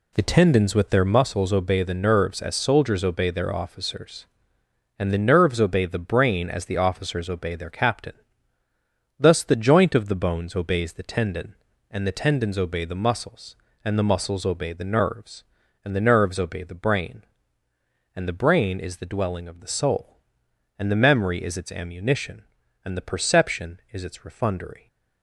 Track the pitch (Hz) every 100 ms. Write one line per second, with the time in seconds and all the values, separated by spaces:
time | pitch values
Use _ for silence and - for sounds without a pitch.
0 | _ - - - 175 120 101 107 98 101
1 | 92 113 139 104 95 101 90 95 92 92
2 | 101 110 95 - - - - 143 123 98
3 | 95 85 92 87 90 92 90 - 101 -
4 | - - - _ _ _ _ _ _ _
5 | 98 101 104 160 170 117 101 95 90 87
6 | 87 117 135 90 90 87 - 90 92 92
7 | 95 87 85 87 85 85 82 - 123 -
8 | - - _ _ _ _ _ _ _ _
9 | _ _ 147 165 - 120 110 165 185 131
10 | 104 95 90 85 85 95 85 87 85 -
11 | - - 107 85 - - _ _ _ 104
12 | 98 - 151 147 110 98 90 87 85 90
13 | 113 113 - - - _ _ _ 110 104
14 | 104 92 - 98 95 85 85 85 98 110
15 | 98 - - - _ _ _ _ 101 98
16 | 113 113 98 90 87 95 87 87 107 101
17 | 85 110 _ _ _ _ _ _ _ _
18 | _ - 90 90 131 180 98 92 90 90
19 | 90 98 92 87 87 85 - - 143 113
20 | - _ _ _ _ _ _ - 101 104
21 | 131 135 95 87 87 87 - 92 87 87
22 | 107 139 - 113 _ _ _ _ 95 90
23 | - 92 - 170 160 - 85 87 _ 95
24 | 90 - - _ 117 92 - - _ _
25 | _ _